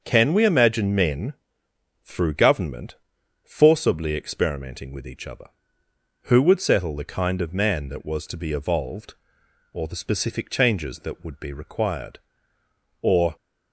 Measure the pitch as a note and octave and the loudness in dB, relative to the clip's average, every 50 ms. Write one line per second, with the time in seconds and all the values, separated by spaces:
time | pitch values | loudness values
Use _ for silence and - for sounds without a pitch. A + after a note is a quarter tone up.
0 | _ - - A2+ A2+ C3+ E3+ G#3 A3+ G#3+ F3 C3+ A#2+ A#2 A2 A#2 G#2 G2 G2+ G2 | _ 2 4 4 4 4 4 2 2 4 4 4 4 4 2 0 -2 0 2 2
1 | F2+ D#2 C#2+ C#2+ F#2+ C#3 - _ _ _ _ _ _ _ _ _ _ _ _ _ | 2 2 0 -4 -6 -8 -10 _ _ _ _ _ _ _ _ _ _ _ _ _
2 | _ - - - F2 E2 D2+ - A#2 B2+ C#3+ - F#2 D2 B1+ A#1+ C#2 - - _ | _ -14 -4 -2 0 0 2 4 4 4 4 2 -2 -6 -6 -10 -12 -14 -18 _
3 | _ _ _ _ _ _ _ _ _ _ - - D3+ D#3 D#3+ D3+ - A#2 F#2 D#2 | _ _ _ _ _ _ _ _ _ _ 4 6 8 8 8 6 2 0 0 0
4 | D#2+ D#2 D2+ D2+ - - - - F2+ D#2+ D2 C#2 C2+ C2 B1+ - - C2 C#2 C#2 | -2 -4 -4 -4 -6 -10 -2 -2 -2 -2 0 -6 -10 -12 -12 -12 -12 -12 -12 -12
5 | B1+ B1+ C2 - - - A#1+ _ - - _ _ _ _ _ _ _ _ _ _ | -12 -12 -14 -12 -14 -14 -14 _ -18 -20 _ _ _ _ _ _ _ _ _ _
6 | _ _ _ _ _ - A#2+ B2 C#3 E3+ F#3+ F#3 - - A#2+ G2 F2 E2 D2+ D2 | _ _ _ _ _ 4 4 6 6 6 4 4 4 2 2 2 2 -2 -6 -6
7 | D#2 - - - F#2 F2+ F#2 F2+ F2+ D#2+ F2 F#2+ G#2 A2 F2+ D2+ C#2+ C2+ C#2+ - | -8 -8 -4 -2 -2 -2 0 -2 -4 -4 -2 -2 0 0 0 -2 -4 -8 -10 -10
8 | - D2+ D#2 D2+ - - - D#2+ E2+ D#2 D2 C#2+ C#2 - F2 D#2+ C2+ B1+ D2 G#2+ | -6 -6 -6 -6 -6 -8 -10 -8 -4 -4 -4 -4 -2 -2 -2 -2 -2 -6 -10 -12
9 | - - - _ _ _ _ _ _ _ _ _ _ _ - E2+ D#2+ D#2 - - | -14 -16 -20 _ _ _ _ _ _ _ _ _ _ _ -8 -8 -8 -6 -8 -10
10 | - - G#2+ - - A#2 - A#2 - _ - - B2+ A#2+ G#2+ F2+ D#2 C2+ B1 - | -4 -4 -4 -2 -2 -4 -6 -6 -8 _ 0 2 2 2 2 0 -4 -8 -10 -10
11 | - E2 - _ - E2 C#2+ _ - D2 C#2 D2 D2+ _ - - A2 G2+ E2+ C#2 | -10 -10 -10 _ -10 -12 -12 _ -10 -10 -10 -10 -12 _ -4 -2 -2 -2 -2 -6
12 | A#1 G#1 - - _ _ _ _ _ _ _ _ _ _ _ _ _ _ _ _ | -8 -12 -16 -20 _ _ _ _ _ _ _ _ _ _ _ _ _ _ _ _
13 | - A2 F#2+ F2 E2+ E2+ D#2+ _ _ _ _ _ _ _ | 0 2 4 4 2 0 -2 _ _ _ _ _ _ _